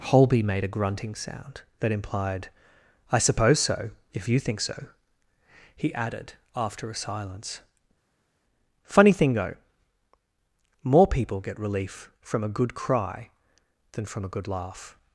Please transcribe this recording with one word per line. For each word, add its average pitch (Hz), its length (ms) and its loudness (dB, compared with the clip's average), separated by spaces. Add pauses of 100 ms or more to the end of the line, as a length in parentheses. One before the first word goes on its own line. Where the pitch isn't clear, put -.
Holby 131 400 6
made 101 240 -2
a 95 40 -4
grunting 104 460 -4
sound - 460 -12 (200)
that 113 120 0
implied, 98 560 -4 (640)
"I 120 60 2
suppose 120 420 4
so, 104 300 -4 (220)
if 104 160 -6
you 120 100 2
think 110 220 -4
so." - 280 -8 (880)
He - 200 -2
added, 117 380 -6 (220)
after 110 360 -6
a 110 40 -12
silence: 101 680 -10 (1200)
Funny 202 280 8
thing, 143 220 2
though; 92 220 -4 (1300)
more 151 240 8
people 104 340 -2
get 101 160 -8
relief 101 540 -6 (100)
from 110 220 -2
a 107 120 -6
good 123 200 0
cry 110 540 -4 (640)
than 107 120 -6
from 101 180 -8
a 92 80 -8
good 98 140 -6
laugh. 92 500 -8 (180)